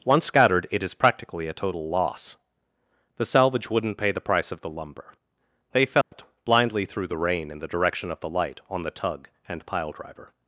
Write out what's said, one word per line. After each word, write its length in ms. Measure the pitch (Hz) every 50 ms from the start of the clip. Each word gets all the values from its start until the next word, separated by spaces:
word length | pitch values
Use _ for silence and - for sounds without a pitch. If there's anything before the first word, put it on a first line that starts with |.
| _
Once 220 | 123 135 160
scattered, 440 | - - - 143 123 104 92 90 87 -
it 120 | - 98
is 120 | 95 90 -
practically 540 | _ - 123 - - - - - 85 80 80
a 40 |
total 360 | 80 - - 95 87 85 78 80
loss. 480 | 82 92 87 73 - - - - - _ _ _ _ _ _ _ _ _ _ _ _ _ _ _ _
The 80 | - 117
salvage 440 | - - 135 131 135 127 123 - -
wouldn't 280 | 107 113 110 110 101
pay 140 | - 104 101
the 100 | 92 92
price 300 | _ - 98 87 82 -
of 100 | 90 82
the 80 | - 82
lumber." 460 | 78 80 78 73 71 - - - - _ _ _ _ _ _ _ _ _ _ _
They 120 | _ 127 135
felt 380 | - - 147 - _ - - - _ _ _ _
blindly 400 | 117 117 117 120 117 107 104 98
through 240 | - - 110 92 85
the 80 | 87
rain 340 | 80 82 87 90 85 80 73
in 80 | 76 76
the 80 | 78
direction 440 | 78 - 87 90 87 - - - 87
of 100 | 80 _
the 80 | - 80
light 320 | 82 90 85 71 65 - _ _
on 140 | 95 90
the 80 | 82 78
tug 380 | - - - 92 78 69 67 _ _ _ _
and 200 | - 90 80 -
pile 240 | - - 90 80 76
driver. 420 | 76 - - - - - - - _ _ _